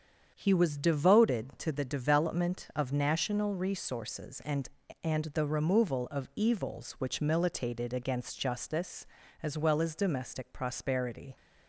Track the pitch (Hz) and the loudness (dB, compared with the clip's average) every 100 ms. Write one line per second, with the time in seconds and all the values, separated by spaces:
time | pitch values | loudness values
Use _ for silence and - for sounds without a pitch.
0 | _ _ _ - 196 185 175 143 160 151 | _ _ _ -4 2 4 4 2 2 4
1 | 165 214 226 120 131 - 160 143 131 143 | 6 8 6 2 -4 -6 -4 -2 -2 -2
2 | 123 147 165 175 175 180 - - 131 143 | 4 4 4 0 0 -2 -6 -4 0 0
3 | 143 160 - 208 208 190 190 196 - 120 | 2 0 0 0 0 -2 -2 -4 -4 -6
4 | 110 - 95 123 - 143 135 - - - | -6 -10 -12 -10 -2 -2 -2 -12 -20 -6
5 | 160 156 156 156 147 151 156 208 196 131 | -2 0 0 -2 0 2 4 4 4 0
6 | 123 143 131 - 220 214 - 104 - - | -2 -4 -6 -2 0 0 -2 -6 -12 -6
7 | 131 - 147 165 175 - 120 120 120 127 | -4 0 0 2 0 0 -4 -2 -2 -2
8 | 123 123 - - 131 123 - 156 185 - | -2 -4 -4 -4 -4 -2 -4 -4 -4 -12
9 | - - - - 151 147 156 151 165 156 | -18 -20 -20 -8 -6 0 2 2 0 0
10 | 196 135 123 - - - 127 - - 131 | 0 0 -4 -10 -10 -6 -6 -4 -2 0
11 | 123 - 139 - _ _ | 0 -6 -12 -16 _ _